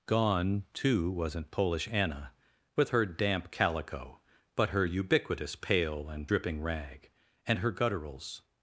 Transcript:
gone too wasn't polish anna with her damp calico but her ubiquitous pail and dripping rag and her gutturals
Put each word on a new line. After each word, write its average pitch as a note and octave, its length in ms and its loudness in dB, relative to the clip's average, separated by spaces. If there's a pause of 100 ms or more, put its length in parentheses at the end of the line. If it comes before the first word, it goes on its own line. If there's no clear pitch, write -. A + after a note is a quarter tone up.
gone G2+ 580 2 (100)
too F#2+ 380 2
wasn't D#2+ 400 -4
polish F2 400 0
anna D#2+ 400 -2 (440)
with D3 140 2
her A2+ 160 4
damp F#2+ 460 -2
calico D#2+ 720 -2 (340)
but A2 140 2
her F#2+ 160 2
ubiquitous F2+ 720 0
pail D#2 540 0
and D2+ 180 -6
dripping F2 360 0
rag D2+ 500 -6 (360)
and A2 120 2
her A2 120 0
gutturals D#2+ 720 -4 (220)